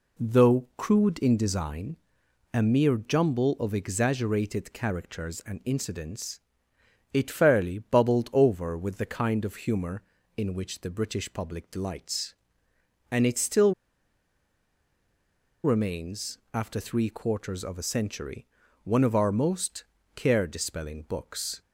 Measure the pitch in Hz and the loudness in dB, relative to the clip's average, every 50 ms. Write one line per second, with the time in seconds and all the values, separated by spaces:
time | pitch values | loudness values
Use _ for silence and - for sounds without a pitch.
0 | _ _ _ - 123 110 113 123 123 120 123 127 123 _ _ - - - 208 208 | _ _ _ -6 -6 4 6 8 8 8 8 4 2 _ _ -12 0 2 4 4
1 | 208 208 165 - 139 127 120 107 110 101 90 95 78 76 73 80 95 131 165 _ | 4 2 2 2 2 2 4 4 2 0 0 -2 -4 -4 -6 -6 -8 -10 -10 _
2 | _ _ _ _ _ _ _ _ _ _ - 120 110 107 120 135 151 147 127 110 | _ _ _ _ _ _ _ _ _ _ 0 2 2 4 4 4 4 4 2 2
3 | 107 - - 151 170 165 127 120 127 139 143 - 117 107 104 101 92 - 95 104 | 0 0 2 2 4 2 2 2 0 0 0 0 -4 -2 -2 -4 -4 -4 0 0
4 | 117 127 139 127 120 107 107 104 107 104 - 104 - - - - - 110 92 87 | 2 2 2 0 0 0 0 0 0 -2 -4 -8 -8 -8 -10 -4 -4 -2 -2 -4
5 | - _ - - 82 82 85 - - - 98 92 - 127 135 135 - - 87 85 | -8 _ -10 -8 -8 -8 -8 -10 -10 -10 -10 -6 -4 -4 -4 -4 -4 -6 -8 -8
6 | 78 78 85 - - - - - _ _ _ _ _ _ _ _ _ _ _ _ | -8 -10 -10 -10 -12 -12 -12 -16 _ _ _ _ _ _ _ _ _ _ _ _
7 | _ _ - 135 131 - - - 170 156 131 104 90 87 90 107 - _ - 123 | _ _ -2 -2 -2 -2 0 4 6 6 6 6 2 0 -6 -8 -4 _ 4 4
8 | 120 123 120 120 117 - - 135 139 127 101 87 87 85 82 82 90 98 92 - | 4 6 2 2 0 2 4 4 4 4 4 0 -6 -6 -6 -4 -4 -6 -4 -4
9 | 110 - - - 120 113 110 110 101 101 - - - - 113 98 87 85 92 107 | -6 -6 -2 -2 0 0 0 0 -2 -4 -8 -6 -4 -2 -2 0 -2 -4 -6 -8
10 | _ _ _ _ _ _ _ - 107 98 90 92 92 - - - - 92 90 101 | _ _ _ _ _ _ _ -4 -4 -4 -4 -6 -6 -8 -10 -10 -10 -8 -4 -4
11 | 110 - - 104 - - _ - 90 82 87 85 - _ - 92 95 95 85 71 | -4 -4 -4 -6 -6 -6 _ -8 -8 -8 -8 -12 -12 _ -8 -6 -6 -6 -6 -10
12 | _ - - - - - _ _ _ _ _ _ _ _ _ _ _ _ _ _ | _ -8 -8 -8 -8 -10 _ _ _ _ _ _ _ _ _ _ _ _ _ _
13 | _ _ 120 123 120 123 120 - - - - 220 208 202 185 _ _ _ _ _ | _ _ 0 2 2 2 0 -2 -6 0 2 4 4 4 2 _ _ _ _ _
14 | _ _ _ _ _ _ _ _ _ _ _ _ _ _ _ _ _ _ _ _ | _ _ _ _ _ _ _ _ _ _ _ _ _ _ _ _ _ _ _ _
15 | _ _ _ _ _ _ _ _ _ _ _ _ - 151 117 110 107 95 87 85 | _ _ _ _ _ _ _ _ _ _ _ _ 0 2 2 2 2 0 -2 -6
16 | 82 87 101 104 - - - _ _ _ - 117 110 - - 123 - - - 117 | -8 -10 -10 -10 -10 -12 -12 _ _ _ -6 -6 -6 -4 -6 -8 -8 -2 -2 0
17 | 113 107 _ - - 117 107 104 - - 95 90 95 - 90 90 85 - - 120 | 0 0 _ -4 -2 -2 -2 -2 -4 -8 -8 -8 -8 -10 -10 -8 -8 -4 -2 -2
18 | 107 101 - - 78 69 - - - _ _ _ _ _ _ _ _ 95 107 127 | -2 -4 -6 -8 -10 -10 -10 -12 -16 _ _ _ _ _ _ _ _ 0 2 2
19 | 135 120 110 107 104 101 98 110 139 170 185 180 - - _ - - _ _ _ | 4 4 4 2 2 2 2 2 2 0 0 -2 -6 -8 _ -12 -18 _ _ _
20 | _ _ _ - - 131 120 110 95 82 - - - - - 85 78 76 76 78 | _ _ _ -2 2 2 4 4 2 -2 -4 -8 -8 -6 -6 -8 -8 -8 -10 -12
21 | 78 _ 98 76 - _ - - - - - - _ _ | -8 _ -8 -8 -8 _ -12 -10 -8 -8 -10 -12 _ _